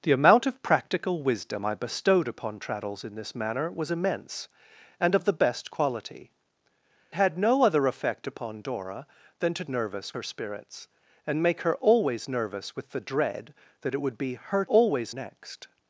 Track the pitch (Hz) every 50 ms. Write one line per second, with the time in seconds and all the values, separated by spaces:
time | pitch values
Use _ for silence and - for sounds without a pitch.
0 | - 165 139 127 143 165 208 247 - 277 - _ - - 165 131 - _ - 170
1 | - 185 180 160 135 135 120 98 - _ - 101 101 107 107 - 123 117 - -
2 | - 196 190 180 156 120 110 - - 110 104 101 - - 117 104 107 101 101 98
3 | - 113 101 110 107 - - 120 110 110 113 127 151 170 190 180 156 139 170 165
4 | 180 190 143 98 - - - - - _ _ _ _ _ - - - - _ _
5 | - 175 185 190 185 208 175 - 160 123 117 - - - - - 151 139 123 110
6 | - - - - - _ _ _ _ _ _ _ _ _ _ _ _ _ _ _
7 | _ _ - 165 196 185 156 175 196 226 254 277 269 208 156 151 135 131 117 -
8 | - 127 110 _ - 135 - - 127 110 110 107 104 135 127 101 92 95 98 117
9 | 151 _ _ _ _ _ _ _ 185 170 170 - 175 139 131 123 113 101 95 101
10 | 95 - - 127 110 - - - 120 101 104 101 - _ - - - _ _ _
11 | _ _ _ _ _ - 143 156 165 175 170 - - 170 - - - 214 226 240
12 | 170 139 120 110 - - 131 123 113 101 92 101 - - - - - _ - 135
13 | 104 - 135 143 143 110 101 - 113 - _ _ - _ _ _ - 131 123 139
14 | 143 135 117 _ 139 131 123 123 - - - 196 190 - 247 220 240 214 151 123
15 | 113 - 113 131 120 101 _ _ - - - _ - _ _ _ _